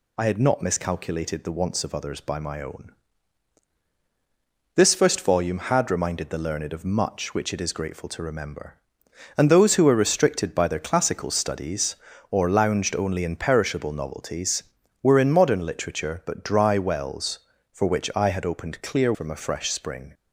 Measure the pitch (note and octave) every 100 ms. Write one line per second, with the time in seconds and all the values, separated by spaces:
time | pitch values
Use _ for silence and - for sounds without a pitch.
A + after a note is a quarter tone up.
0 | _ - A2+ G2 C#3 - F#2 - - F2
1 | - E2 D#2+ E2 F2+ E2 F2+ - D2+ D2+
2 | D2 C#2 - D2 D2+ D2 C2+ - - _
3 | _ _ _ _ _ _ _ _ _ _
4 | _ _ _ _ _ _ _ - - -
5 | F#3 - - F2+ F2 F2+ - C3 A#2+ F2
6 | F2 E2 D#2 D#2+ D#2+ D2+ D2+ E2 F#2 G#2+
7 | G2 - - G2 - F2+ F2 - D#2+ D#2+
8 | E2 - E2 D#2 D2 C#2+ - _ _ _
9 | _ _ - - D3 E3+ G#3 - D3+ A#2
10 | G#2 - D3 - F#2+ - E2+ D#2 - E2+
11 | - - C2 - - B1+ C#2 G2+ - -
12 | - - _ G2+ F2 G2+ G#2+ G#2 F#2+ -
13 | F#2+ F2+ E2+ E2+ - B2+ G2 E2 D2+ D2
14 | C2+ - - E2 F#2 - - _ _ _
15 | B2+ C3+ C3 E3 E3+ F#2+ E2 - - -
16 | D2+ E2+ - - - G#2 G#2+ G2+ F#2 D2+
17 | C#2 - - - _ _ _ - F#2+ F2
18 | - - G#2 F#2+ F2+ E2 E2 D#2 - C#3
19 | B2+ A2+ D#2+ D2+ - - - - - B1+
20 | C2+ - _